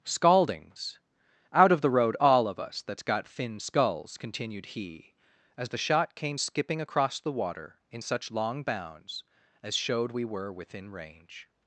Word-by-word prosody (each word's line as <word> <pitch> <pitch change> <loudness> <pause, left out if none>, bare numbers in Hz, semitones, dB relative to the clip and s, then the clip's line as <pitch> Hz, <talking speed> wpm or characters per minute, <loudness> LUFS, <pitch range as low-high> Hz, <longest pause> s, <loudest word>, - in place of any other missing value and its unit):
"Scaldings! 170 - +3 0.5
out 185 +4 +9
of 175 -4 +5
the 145 - +4
road 120 -3 +3
all 130 -5 +7
of 100 - -7
us - - -7
that's - - -10
got - - -1
thin 115 -4 -8
skulls," - - 0
continued 110 -2 -9
he, 85 -7 -12 0.4
as - - -6
the - - -6
shot - - +1
came 145 -2 -5
skipping 155 +4 -2
across 140 -3 0
the 155 - -4
water 125 - -6
in 115 0 -11
such 120 +2 -4
long 115 +5 -3
bounds 80 - -7 0.4
as - - -7
showed 120 -1 -1
we 120 0 -4
were 100 -3 -7
within 95 +3 -14
range. 85 -2 -15
115 Hz, 165 wpm, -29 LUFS, 100-140 Hz, 0.5 s, out